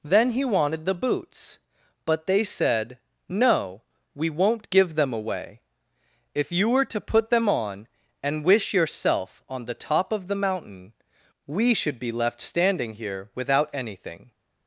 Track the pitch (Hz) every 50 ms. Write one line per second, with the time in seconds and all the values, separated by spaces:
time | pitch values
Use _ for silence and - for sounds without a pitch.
0 | - 147 175 214 240 254 220 247 277 254 214 175 147 147 160 156 156 175 190 175
1 | 254 254 202 127 - _ - - - - - _ _ _ _ _ _ _ _ _
2 | _ - 160 160 _ - 190 202 220 208 - - 165 131 120 110 113 120 123 _
3 | _ _ _ _ _ - 170 202 240 254 196 127 101 92 95 110 _ _ _ _
4 | _ _ _ 143 156 165 147 151 185 208 233 220 - _ - 190 190 170 156 151
5 | 143 131 120 110 107 110 101 92 87 - 101 - _ _ _ _ _ _ _ _
6 | _ _ _ _ _ _ _ 147 143 - 175 175 202 226 247 262 262 262 - 208
7 | - - - 220 220 - 233 233 233 214 165 123 110 101 98 101 110 _ _ _
8 | _ _ _ _ - 143 151 156 147 170 196 220 - - - 185 165 - - -
9 | - 175 127 101 95 - - - _ - 131 127 120 110 117 _ - - 151 165
10 | 185 - 220 202 185 175 202 196 196 190 190 180 - 98 98 92 92 104 _ _
11 | _ _ _ _ _ _ _ _ _ - 147 190 233 247 226 - - 156 135 117
12 | 127 117 113 117 117 120 - - - - - 170 175 196 190 151 123 110 110 104
13 | 113 101 98 95 98 104 _ 123 127 131 139 139 151 - - 135 123 113 101 -
14 | _ 87 85 87 120 123 _ _ _ _ _ _ _